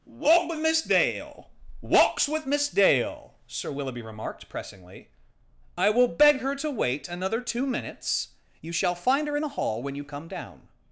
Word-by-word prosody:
"Walk 340 Hz, +3 st, +3 dB
with 330 Hz, -2 st, -4 dB
Miss 320 Hz, 0 st, +3 dB
Dale; -, -, 0 dB, 0.3 s
walks -, -, +4 dB
with 310 Hz, +1 st, -3 dB
Miss 290 Hz, +1 st, +1 dB
Dale," 165 Hz, -, +2 dB
Sir -, -, -5 dB
Willoughby 135 Hz, -4 st, -5 dB
remarked, 110 Hz, -1 st, -9 dB
pressingly. 95 Hz, -1 st, -11 dB, 0.7 s
"I 190 Hz, +3 st, +4 dB
will 245 Hz, +3 st, +4 dB
beg 295 Hz, +2 st, +6 dB
her 270 Hz, +1 st, -2 dB
to 295 Hz, +2 st, -3 dB
wait 140 Hz, -, -2 dB
another 190 Hz, +6 st, -3 dB
two 245 Hz, +1 st, -2 dB
minutes. 255 Hz, -3 st, -3 dB, 0.3 s
You 165 Hz, -, -8 dB
shall 175 Hz, +1 st, +1 dB
find 270 Hz, +11 st, +1 dB
her 295 Hz, -, -2 dB
in 295 Hz, -, -1 dB
the 305 Hz, -, -2 dB
hall 115 Hz, -, -3 dB
when 140 Hz, +1 st, -5 dB
you 145 Hz, -, -6 dB
come 145 Hz, +3 st, -9 dB
down." -, -, -10 dB
225 Hz, 175 wpm, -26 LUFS, -, 0.7 s, beg